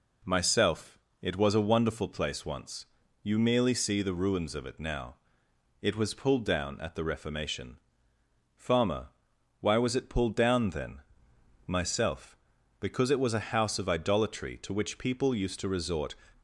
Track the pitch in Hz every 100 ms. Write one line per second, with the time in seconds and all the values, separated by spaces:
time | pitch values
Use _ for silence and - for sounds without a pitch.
0 | _ _ - 90 87 - 98 78 - _
1 | _ _ - 90 104 110 104 117 113 -
2 | 92 - 78 69 80 69 - - - _
3 | _ _ 104 107 117 120 123 120 - 101
4 | 95 87 98 95 78 73 65 - 80 73
5 | 62 - _ _ _ _ _ _ 104 101
6 | 107 - 135 135 101 82 71 69 82 -
7 | 80 69 78 76 76 - 62 65 _ _
8 | _ _ _ _ _ _ - 123 107 67
9 | 62 _ _ _ _ _ 101 110 123 123
10 | - 123 120 104 120 123 107 73 60 65
11 | _ _ _ _ _ _ - 90 90 -
12 | 107 67 - _ _ _ _ _ 98 -
13 | 127 135 127 110 - 113 107 - 95 85
14 | 82 104 107 - 67 62 - 98 104 -
15 | 127 123 135 120 95 - 98 92 80 80
16 | 71 - - _